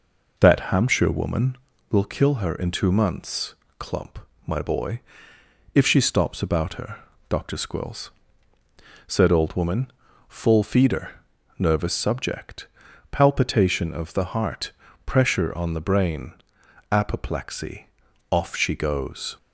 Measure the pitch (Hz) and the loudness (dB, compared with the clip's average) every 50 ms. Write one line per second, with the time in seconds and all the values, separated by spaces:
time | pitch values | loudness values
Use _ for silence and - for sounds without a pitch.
0 | _ _ _ _ _ _ _ _ - 90 85 - - - 95 92 113 127 - - | _ _ _ _ _ _ _ _ 6 6 6 6 0 -2 0 0 2 0 2 2
1 | 87 85 85 87 82 85 85 92 123 131 127 - _ _ _ _ _ _ - 101 | 0 0 0 -2 -4 -2 -2 -2 -2 -2 -4 -8 _ _ _ _ _ _ 0 0
2 | 98 - - - 139 143 147 117 101 85 - - 90 87 87 - - 92 90 107 | 0 0 0 0 2 2 2 0 -2 -2 -2 -2 -2 -2 -2 0 0 2 4 2
3 | 110 92 82 - - - - - - - - _ _ _ _ _ - - - - | 2 0 -2 -6 -10 -10 -8 -8 -8 -10 -12 _ _ _ _ _ -10 -8 -8 -8
4 | - - _ - - _ _ _ _ - 78 76 76 - 78 - 60 71 117 120 | -8 -10 _ -16 -16 _ _ _ _ -4 -4 -4 -2 -2 -4 -2 -2 -6 -6 -8
5 | _ _ - - - - - - _ _ _ _ _ - _ 139 135 - - 143 | _ _ -20 -20 -20 -20 -20 -20 _ _ _ _ _ 0 _ 2 2 4 2 2
6 | 120 - - 98 85 - - - - 90 87 82 80 - - - 80 - 107 - | 2 2 2 0 0 0 -2 -8 -4 -2 0 -2 -2 -4 -6 -10 -12 -12 -14 -16
7 | - _ _ _ _ _ 90 82 - - - 80 - - - - - - 110 - | -18 _ _ _ _ _ -4 -4 -4 -6 -8 -8 -8 -6 -6 -6 -6 -8 -10 -12
8 | - - _ _ _ _ _ _ _ _ _ _ _ _ _ - - - - - | -16 -16 _ _ _ _ _ _ _ _ _ _ _ _ _ -20 -20 -20 -20 -20
9 | - - - - 92 87 90 80 80 - - 95 87 85 90 117 131 - _ _ | -14 -4 4 4 6 6 6 4 2 0 0 -2 -2 0 0 -2 -4 -6 _ _
10 | _ _ _ _ _ _ - - - 120 110 110 104 - - 127 135 123 - - | _ _ _ _ _ _ -20 -2 2 4 4 4 4 4 4 4 4 4 2 -2
11 | - - - - _ _ _ _ _ _ _ - 92 82 80 76 82 85 - - | -6 -10 -18 -20 _ _ _ _ _ _ _ 0 2 2 2 2 0 -4 -4 -2
12 | - 107 120 127 - - - - - - - - - _ _ _ - - - - | -2 -2 -2 -2 -4 -6 -6 -6 -10 -16 -16 -18 -18 _ _ _ -20 -20 -20 -20
13 | _ _ - - 143 143 139 - 127 - - 123 98 90 - - 90 82 69 76 | _ _ 2 4 4 4 6 4 0 2 4 4 4 4 2 -2 -2 -4 -4 -6
14 | 82 - - 95 90 85 - 113 110 80 - - - - - _ - - - _ | -8 -4 -2 -4 -4 -2 -2 -4 -4 -4 -4 -8 -12 -14 -14 _ -20 -20 -20 _
15 | _ - - 131 127 - - - 87 - - 85 85 85 82 80 80 - 95 101 | _ 0 2 2 2 2 2 0 0 0 -2 -4 -4 -2 -4 -4 -2 0 2 2
16 | 95 87 80 71 64 - - _ _ _ _ _ _ _ _ - _ _ 104 104 | 2 0 -2 -6 -10 -12 -16 _ _ _ _ _ _ _ _ -20 _ _ 0 0
17 | 104 - - - - - 82 69 - - - - - - - - - _ _ _ | 0 0 -6 -8 -4 -4 -4 -4 -4 -8 -10 -10 -10 -10 -10 -14 -18 _ _ _
18 | _ _ _ _ _ _ 90 87 82 - - - - - 80 - 78 73 73 69 | _ _ _ _ _ _ 0 0 0 -4 -4 -4 -2 -2 -2 -2 -2 -2 -2 -2
19 | 65 - - - - - - _ _ _ | -4 -6 -8 -10 -12 -12 -12 _ _ _